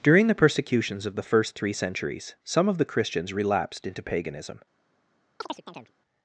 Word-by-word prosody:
During 175 +9 +8
the 215 -2 +4
persecutions 125 - +2
of 105 -2 -6
the - - -3
first 110 -1 +2
three 100 -1 -3
centuries 90 -2 -5
some 170 +6 +2
of 190 - -1
the 145 - +2
Christians 95 -4 -3
relapsed 100 0 -1
into - - -8
paganism. - - -7
110 Hz, 145 wpm, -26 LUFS, 100-155 Hz, -, During